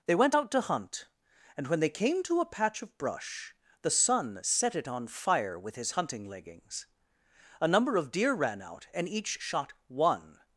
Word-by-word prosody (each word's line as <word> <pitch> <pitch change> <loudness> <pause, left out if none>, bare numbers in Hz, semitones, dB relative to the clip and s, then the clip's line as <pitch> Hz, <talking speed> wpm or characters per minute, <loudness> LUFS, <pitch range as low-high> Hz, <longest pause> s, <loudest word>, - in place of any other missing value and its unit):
They 170 - +4
went 275 +9 +6
out 295 -1 +3
to 265 - +4
hunt, 235 - -4 0.5
and - - -6
when 170 -1 +1
they 155 -1 +3
came 250 - +1
to 345 -1 +2
a 340 - +1
patch 215 +1 -1
of 225 -2 -14
brush, - - -6 0.3
the - - 0
Sun 235 - +4
set 240 -6 +3
it 150 -3 -4
on 120 -2 -6
fire - - 0
with 110 +5 -11
his 120 -1 -3
hunting 125 - -4
leggings. 90 -4 -11 0.7
A 160 - +3
number 215 - +4
of 160 -7 -1
deer 245 +10 +3
ran - - -2
out, - - -15
and 175 0 -2
each 215 +2 -3
shot - - -3 0.2
one. - - +1
180 Hz, 195 wpm, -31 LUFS, -, 0.7 s, went